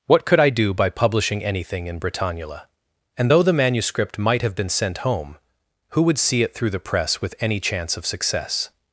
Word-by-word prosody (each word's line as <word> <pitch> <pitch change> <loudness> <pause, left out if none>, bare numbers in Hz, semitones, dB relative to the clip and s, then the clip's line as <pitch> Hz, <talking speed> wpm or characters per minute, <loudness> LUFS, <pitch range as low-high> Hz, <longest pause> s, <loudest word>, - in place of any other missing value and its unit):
What - - +5
could 175 -2 +5
I 150 -2 +7
do 110 -6 0
by 95 0 +1
publishing 105 -1 0
anything 95 -3 -5
in 85 -1 -8
Britannula? 85 -3 -6 0.5
And 125 +2 +2
though 165 +5 +7
the 185 0 +4
manuscript 125 - 0
might 115 +3 +1
have 115 -5 -2
been 100 -2 -4
sent 95 +1 -1
home, 80 - -4 0.5
who 160 - +2
would 165 -5 +2
see 120 0 +3
it - - -3
through 115 -3 -2
the 95 - -4
press - - -1
with - - -6
any 110 -2 -1
chance 90 -4 -2
of - - -12
success? - - -1
110 Hz, 200 wpm, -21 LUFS, 95-125 Hz, 0.5 s, I